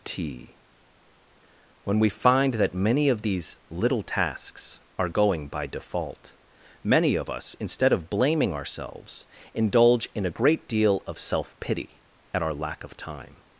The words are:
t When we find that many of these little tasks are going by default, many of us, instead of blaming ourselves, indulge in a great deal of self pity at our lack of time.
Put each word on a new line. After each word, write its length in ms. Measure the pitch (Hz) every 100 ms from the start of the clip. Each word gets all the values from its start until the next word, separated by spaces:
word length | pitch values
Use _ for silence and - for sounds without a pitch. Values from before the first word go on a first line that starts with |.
t 520 | - - 80 62 60 - _ _ _ _ _ _ _ _ _ _ _ _
When 160 | - 107
we 100 | 107
find 460 | - 123 131 139
that 180 | 113 98
many 360 | 92 101 135 147
of 120 | 113
these 380 | 107 95 85 - _
little 340 | 87 113 120
tasks 760 | - - 82 67 - - - - _ -
are 120 | 90
going 400 | 85 104 85 73
by 200 | 76 73
default, 680 | 71 - 87 78 - - - _ _ - -
many 320 | 104 139 170
of 140 | 87 71
us, 260 | 62 - -
instead 320 | 98 - 131
of 180 | 110 80
blaming 440 | 104 135 160 113
ourselves, 720 | 73 69 - 65 - 107 - - - -
indulge 560 | 117 110 117 120 120 -
in 120 | 110 92
a 40 |
great 400 | 85 127 160 -
deal 340 | 110 107 98 -
of 120 | 82
self 400 | - 82 76 -
pity 380 | - 87 - - _ _ _
at 80 | 95
our 120 | 80
lack 300 | 73 76 76
of 120 | 73 -
time. 400 | - 73 - - _